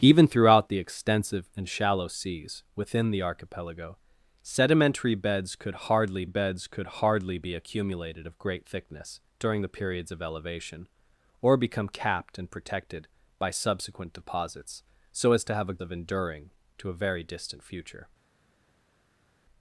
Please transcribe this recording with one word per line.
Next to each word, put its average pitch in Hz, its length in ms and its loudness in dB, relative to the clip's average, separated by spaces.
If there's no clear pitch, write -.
Even 156 240 12
throughout 110 420 8
the 98 100 -2
extensive 101 760 -2
and 95 140 -6
shallow 101 380 0
seas - 560 -10
within 113 360 -2
the 98 100 -2
archipelago, 85 760 -8
sedimentary 139 720 4
beds 98 420 -2
could - 300 -10
hardly 98 400 0
beds 92 420 -4
could - 300 -10
hardly 95 400 0
be 87 160 -8
accumulated 85 720 -6
of 82 140 -14
great 92 260 -4
thickness - 560 -12
during 107 240 0
the 92 140 -6
periods 90 380 -6
of 82 80 -12
elevation, 82 680 -10
or 131 160 6
become 113 320 -2
capped - 500 -4
and 90 100 -10
protected 90 600 -10
by 95 120 -2
subsequent 95 640 -6
deposits, - 680 -8
so 120 220 4
as 113 100 4
to 113 100 -4
have 104 160 -2
a 92 120 -8
of 87 100 -8
enduring 87 600 -4
to 98 120 -8
a 85 100 -10
very 92 240 -2
distant - 400 -14
future. - 440 -14